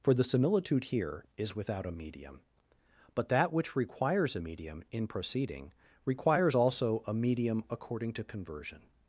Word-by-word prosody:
For 135 - +6
the 130 - +4
similitude 135 +2 +4
here 120 -6 -3
is 105 -1 -1
without 105 -2 -5
a 90 - -6
medium. 70 -5 -13 0.7
But - - -2
that 165 +6 +4
which 165 0 -1
requires 135 +5 +1
a 90 - -4
medium 80 -1 -10
in 110 -1 -4
proceeding, 95 - -3 0.3
requires 155 +4 +3
also 125 -2 +3
a 105 - -3
medium 120 -1 +1
according 115 -1 -6
to 110 - -6
conversion. 85 -9 -11
115 Hz, 150 wpm, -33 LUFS, 95-130 Hz, 0.7 s, For